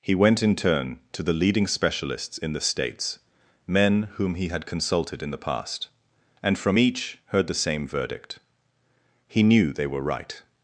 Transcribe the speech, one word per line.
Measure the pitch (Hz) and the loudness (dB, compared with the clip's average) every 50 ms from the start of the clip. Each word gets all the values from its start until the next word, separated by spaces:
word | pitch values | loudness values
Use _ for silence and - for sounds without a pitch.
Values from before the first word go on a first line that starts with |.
| _ | _
He | - 98 | 0 4
went | 90 101 107 110 107 | 6 6 6 6 4
in | 113 107 98 | 4 2 2
turn | - - 95 80 71 67 65 62 - _ _ | 2 2 2 2 2 0 -6 -10 -14 _ _
to | - - | -10 -4
the | 82 82 82 | -2 0 0
leading | 80 90 98 - 110 101 | 2 2 2 2 2 0
specialists | - - - - 82 - - 80 69 62 - - - - - | 0 0 -2 -2 -2 -2 -2 -6 -6 -6 -6 -8 -12 -10 -8
in | - 80 76 | -8 -6 -6
the | 71 | -4
States, | - - - 76 69 60 - - - - - _ _ _ _ _ _ _ _ _ _ | -4 -4 -4 -2 -4 -6 -6 -8 -10 -10 -10 _ _ _ _ _ _ _ _ _ _
men | - 90 98 101 101 101 104 107 104 - | 0 4 4 4 6 4 2 0 -4 -4
whom | - 101 92 87 | -2 -2 -2 0
he | 87 95 | -2 -4
had | 82 85 82 - | -4 -4 -6 -6
consulted | - - 82 - - 92 85 80 - - 71 | -6 -6 -6 -2 0 0 0 0 -2 -6 -8
in | 78 73 | -8 -8
the | 71 | -8
past, | 71 - - 67 55 - - - - - _ _ _ _ _ _ _ _ _ _ _ | -6 -4 -4 -4 -4 -6 -10 -10 -10 -12 _ _ _ _ _ _ _ _ _ _ _
and | - 101 98 | 0 0 0
from | - - 101 95 | 2 0 2 4
each | 110 123 123 123 - - - - _ _ | 4 4 4 2 -2 -10 -10 -12 _ _
heard | _ - 98 87 | _ 0 0 0
the | 78 85 | 0 -2
same | - - 85 76 76 73 | -2 -2 -2 -2 -2 -4
verdict. | 69 - 69 65 60 57 - - _ - - _ _ _ _ _ _ _ _ _ _ _ _ _ _ _ _ _ | -4 -4 -4 -4 -4 -8 -12 -12 _ -20 -20 _ _ _ _ _ _ _ _ _ _ _ _ _ _ _ _ _
He | _ - 113 107 | _ 2 4 6
knew | 110 113 113 92 73 67 | 8 6 6 4 2 0
they | - 73 | -4 -4
were | 69 69 69 | -4 -4 -4
right. | 69 73 69 58 - - - - _ _ _ _ | -2 -4 -4 -4 -8 -14 -16 -18 _ _ _ _